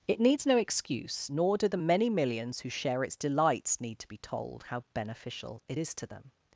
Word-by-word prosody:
It 200 +3 +2
needs 265 +6 +5
no 265 -3 +7
excuse, 220 - -1
nor 175 +8 +3
do 210 - +3
the 200 - -2
many 175 +6 +4
millions 125 - -1
who 130 - -8
share 125 +1 -1
its - - -4
delights 150 -1 +2
need 115 -3 -8
to - - -12
be 105 - -14
told - - -8
how 120 0 -6
beneficial 115 0 -8
it 130 +4 -4
is 160 -1 -3
to - - -8
them. 135 - -17
140 Hz, 210 wpm, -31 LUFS, 120-195 Hz, -, no